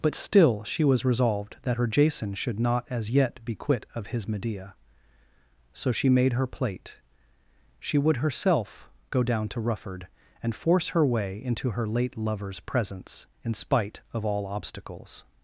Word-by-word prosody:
But 155 Hz, -, +1 dB
still 150 Hz, -, +5 dB
she 130 Hz, +9 st, -1 dB
was 135 Hz, -3 st, +4 dB
resolved 115 Hz, -5 st, +1 dB
that 125 Hz, -2 st, -1 dB
her 120 Hz, 0 st, +1 dB
Jason 120 Hz, -4 st, +2 dB
should 110 Hz, +2 st, -3 dB
not 120 Hz, +1 st, +1 dB
as 115 Hz, -3 st, -3 dB
yet 130 Hz, -1 st, +2 dB
be 115 Hz, -2 st, -4 dB
quit 135 Hz, +1 st, -1 dB
of 110 Hz, -4 st, -7 dB
his 115 Hz, -3 st, -4 dB
Medea. 100 Hz, -2 st, -5 dB, 1.0 s
So 130 Hz, -, -1 dB
she 135 Hz, -, +2 dB
made 130 Hz, 0 st, +5 dB
her 130 Hz, +2 st, +1 dB
plate. 120 Hz, -7 st, -6 dB, 0.8 s
She 145 Hz, -, 0 dB
would 150 Hz, -2 st, +3 dB
herself 155 Hz, -, 0 dB, 0.2 s
go 125 Hz, -, +2 dB
down 110 Hz, -3 st, 0 dB
to 115 Hz, -, -5 dB
Rufford 95 Hz, -5 st, -4 dB, 0.4 s
and 115 Hz, -2 st, -2 dB
force 170 Hz, -, +2 dB
her 165 Hz, -3 st, +4 dB
way 105 Hz, -6 st, -1 dB
into 125 Hz, 0 st, -1 dB
her 115 Hz, +1 st, -2 dB
late 120 Hz, +3 st, -1 dB
lover's 105 Hz, -3 st, -4 dB
presence 100 Hz, -4 st, -4 dB, 0.2 s
in 115 Hz, -, -2 dB
spite 110 Hz, -1 st, 0 dB
of 115 Hz, -2 st, -3 dB
all 105 Hz, -1 st, -1 dB
obstacles. 100 Hz, +1 st, -7 dB
120 Hz, 165 wpm, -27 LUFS, 105-130 Hz, 1.0 s, still